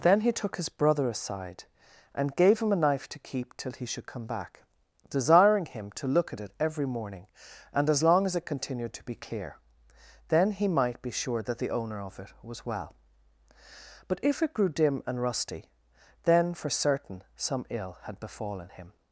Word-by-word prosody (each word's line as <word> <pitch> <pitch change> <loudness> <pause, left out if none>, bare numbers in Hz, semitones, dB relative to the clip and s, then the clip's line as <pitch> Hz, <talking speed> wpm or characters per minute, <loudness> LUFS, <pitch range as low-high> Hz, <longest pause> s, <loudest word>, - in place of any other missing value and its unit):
Then 195 +5 +6
he 240 +2 +4
took 205 -4 -3
his 175 -3 -3
brother 150 -3 +3
aside, 95 -5 -6 0.5
and 140 0 -1
gave 200 +5 +7
him 220 -2 +1
a 195 -4 +2
knife 145 -3 +2
to - - -10
keep 130 -2 -7
till 130 - -6
he 125 - -8
should 120 - -6
come 120 -3 -9
back, - - -8 0.5
desiring 170 - +7
him 105 -3 -10
to 135 +6 -6
look 170 +6 +2
at - - -8
it 100 -2 -10
every 155 -2 0
morning, 105 -7 -7 0.4
and 145 +1 +1
as 150 -2 +4
long 175 +4 +6
as 185 -2 -1
it 175 -1 -2
continued 130 -5 -5
to - - -11
be 120 - -7
clear, 100 -13 -8 0.7
then 180 +6 +5
he 205 0 -1
might 130 -9 +1
be 125 - -5
sure 120 -1 -2
that 120 +2 -4
the - - -2
owner 110 -3 -4
of 95 -1 -11
it 95 - -13
was 120 0 -12
well; - - -6 1.1
but 185 - -2
if 285 +3 +2
it 320 -1 0
grew 205 -4 +3
dim 150 -4 +1
and 125 -1 -3
rusty, 125 -2 -3 0.5
then 170 +1 +5
for 155 -3 -6
certain 135 -11 0
some 135 -4 -2
ill 95 -6 -6
had - - -11
befallen 100 -4 -8
him. 90 -1 -17
135 Hz, 195 wpm, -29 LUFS, 115-170 Hz, 1.1 s, gave